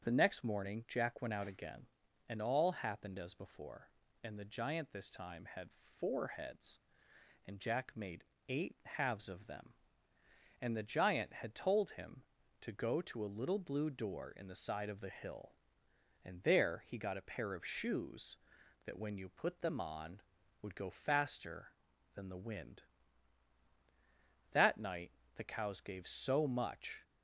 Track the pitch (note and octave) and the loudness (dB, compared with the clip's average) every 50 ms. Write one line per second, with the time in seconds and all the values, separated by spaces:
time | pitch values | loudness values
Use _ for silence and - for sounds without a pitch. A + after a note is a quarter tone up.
0 | - A#2 A#2+ C3+ E3 G3 - - - A#2 G#2 G2+ G2 G2 G#2 A2+ A#2 - - B2 | 4 4 8 8 8 6 6 0 -2 0 0 0 0 0 -2 -4 -4 -2 2 2
1 | A#2 A#2+ - - B2 A2+ G#2+ G2+ G2+ G2+ F#2+ - - D2+ - - - - _ _ | 2 2 2 -2 -2 0 0 0 0 -2 -4 -6 -8 -8 -8 -10 -14 -18 _ _
2 | _ _ _ _ _ - A#2 G#2+ A2 A#2 C3+ D3 E3 F#3 F3+ - - A2+ G2+ - | _ _ _ _ _ -6 -2 0 2 4 6 6 6 4 2 2 -2 -2 -2 -2
3 | - G2+ F#2+ F#2+ F2 F2+ - _ G2 - - - D2+ C#2 A1+ - - - _ _ | -6 -6 -6 -4 -6 -6 -8 _ -10 -12 -10 -10 -10 -8 -10 -12 -14 -20 _ _
4 | _ _ _ _ - A2+ G#2+ G#2 G2+ G#2 - - A2+ C3 D#3 E3 D3 - - G2 | _ _ _ _ -8 -8 -6 -6 -8 -6 -2 -2 0 0 0 -2 -2 -4 -6 -6
5 | F#2+ - - - F#2 F2+ F2 E2 F2 - - F#2 F2+ - - - - - - - | -4 -4 -4 -6 -6 -8 -8 -8 -10 -8 -8 -8 -8 -8 -12 -20 -20 -20 -6 -2
6 | - F#3+ C4 - - B2+ - - C#2+ - - - - - - - _ _ - - | 0 0 2 2 0 0 -2 -4 -6 -6 -8 -6 -8 -8 -8 -8 _ _ -20 -20
7 | - - - - - - - - _ - G2+ G2 - A2+ A2+ B2+ C3 - - B2 | -20 -20 -20 -20 -20 -20 -20 -16 _ -10 -8 -4 0 2 2 2 0 -2 -6 -4
8 | G#2 F#2+ E2 - - _ _ _ _ - C3 C#3+ F#3 - - _ _ - - - | -4 -4 -4 -8 -10 _ _ _ _ -2 -2 0 0 -2 -6 _ _ -8 -2 2
9 | C#3 B2+ A#2 G2+ - - F#2+ F#2+ G2+ - D2 - - - - _ _ _ _ _ | 2 2 2 0 -2 -6 -6 -8 -8 -10 -10 -10 -10 -16 -20 _ _ _ _ _
10 | _ _ _ _ _ - - - - - - _ C3 A#2+ A2+ A2 G#2+ - - D#3 | _ _ _ _ _ -20 -20 -20 -20 -20 -10 _ -2 0 0 0 -2 0 2 4
11 | F3+ G#3 F3+ B2 G2 - - - - A2+ - - - F#3+ G3 G#3+ G3+ - - - | 4 6 6 4 0 -2 -6 -8 -8 -6 -6 0 4 4 6 6 4 0 -4 -10
12 | F2 E2 - C3 - _ _ _ _ _ _ _ - - G#2 - - A#2 B2+ E3 | -10 -10 -10 -14 -16 _ _ _ _ _ _ _ -8 -8 -2 0 2 2 2 2
13 | - - - A#2 G#2+ G2+ G2+ G#2 B2 D#3+ F#3+ G#3 F3 - C#3 C#3+ D3+ D#3 C#3 A#2+ | 0 -2 -4 -2 -2 -2 0 -2 0 2 2 0 0 0 2 2 2 2 0 0
14 | A#2 G2+ F2+ D2 C2 C2+ - - G2 F#2+ F#2 - - - G#2+ G#2 G#2 G#2 G#2 G2+ | -2 -2 0 -2 -6 -6 -8 -10 -10 -6 -6 -4 -2 0 0 0 0 -2 -2 -4
15 | G2+ F#2+ - - - F#2+ C#2+ G1+ - - - _ _ _ _ _ _ _ _ _ | -6 -6 -6 -6 -6 -6 -6 -6 -10 -14 -18 _ _ _ _ _ _ _ _ _
16 | _ _ _ _ - F#2+ F#2 F2+ - D3+ F#3 F3 G#2+ F2 E2 - - - - A2 | _ _ _ _ -10 -10 -10 0 6 8 8 8 8 6 2 -2 -6 -8 -6 -4
17 | - G2+ F#2+ F#2+ - - - - A#2 G2+ F#2+ F2+ - - - - - A#3 G#3+ C3+ | -2 -2 -2 -4 -6 -4 -2 -2 0 0 -2 -4 -4 -4 -4 -2 0 2 2 2
18 | F2+ B1+ A1+ - - - - - - - - - - - - _ - - - - | 0 -2 -6 -8 -8 -8 -8 -10 -14 -20 -20 -20 -20 -20 -20 _ -8 -8 -6 -4
19 | G#2+ G#2 G#2 G2 F#2+ F#2 _ - - F3 F3 _ - A3 E3+ A#2+ F2 D#2+ D#2 D#2 | -4 -4 -2 -4 -6 -8 _ -2 -2 -2 -2 _ 0 0 2 2 0 0 -2 -4
20 | D#2 E2 F#2 G#2 - _ _ _ _ - _ _ - G#2 - - G2+ F#2 - - | -4 -6 -8 -12 -16 _ _ _ _ -20 _ _ -8 -8 -4 -4 -4 -4 -4 -4
21 | - - D3 C#3+ D3 - - - - E2+ D#2+ E2+ - - - _ _ _ _ _ | 2 4 4 4 4 2 -2 -6 -6 -8 -8 -8 -10 -14 -20 _ _ _ _ _
22 | _ _ - G2+ G2 F#2+ F#2 F2+ G2 A2+ G#2+ F2+ C#2 A#1 - - - _ _ _ | _ _ -10 -8 -6 -6 -6 -6 -4 -4 -4 -4 -6 -8 -14 -16 -20 _ _ _
23 | - _ _ - _ _ _ _ _ _ _ _ _ _ _ _ _ - _ _ | -20 _ _ -20 _ _ _ _ _ _ _ _ _ _ _ _ _ -20 _ _
24 | _ - - - - _ _ _ _ - - C#3 F3+ A3 - - A2 G2 F2+ F2 | _ -20 -20 -20 -20 _ _ _ _ 2 8 8 8 8 8 2 -2 -2 -2 -2
25 | F2 - - - - - - - A2+ - - - G#2+ G#2 G2 - - - F#2+ F#2 | -4 -6 -12 -20 -20 -16 -8 -8 -6 -4 -2 -2 0 -2 -2 -4 -6 -6 -6 -6
26 | F2+ - - - - - C3 D3 D3+ C#3 B2 B2 A#2+ D#2+ - - - - - - | -4 -4 0 2 4 4 6 6 6 4 2 2 2 0 -2 -6 -8 -10 -10 -10
27 | - _ _ _ | -14 _ _ _